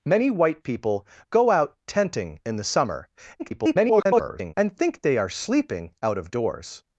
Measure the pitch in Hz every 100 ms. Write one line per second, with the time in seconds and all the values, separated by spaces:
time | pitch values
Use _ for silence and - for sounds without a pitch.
0 | - 202 269 196 165 156 - 117 110 101
1 | - - _ 220 240 180 147 _ - 202
2 | 202 117 85 76 117 107 101 175 120 71
3 | - _ - - - - 320 190 226 214
4 | 294 233 - - - 78 208 - 339 -
5 | 156 123 95 - - 285 - 90 85 _
6 | 113 98 85 120 110 80 - - _